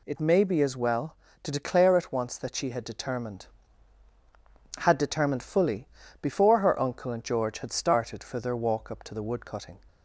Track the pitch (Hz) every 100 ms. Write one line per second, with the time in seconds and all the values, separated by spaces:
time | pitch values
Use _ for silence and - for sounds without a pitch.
0 | - 143 156 180 202 170 139 131 120 117
1 | 156 _ _ _ - 143 - 180 185 180
2 | - 131 123 - 127 - 135 120 113 113
3 | - 127 113 95 - - _ _ _ _
4 | - _ _ _ _ - - - - 143
5 | 147 - 147 131 - 196 165 104 143 -
6 | - - 139 - 202 226 190 - 127 -
7 | 131 117 - 117 110 - 120 - - 120
8 | 113 110 - 123 123 120 117 110 - 110
9 | - 107 107 120 - 104 - 92 - _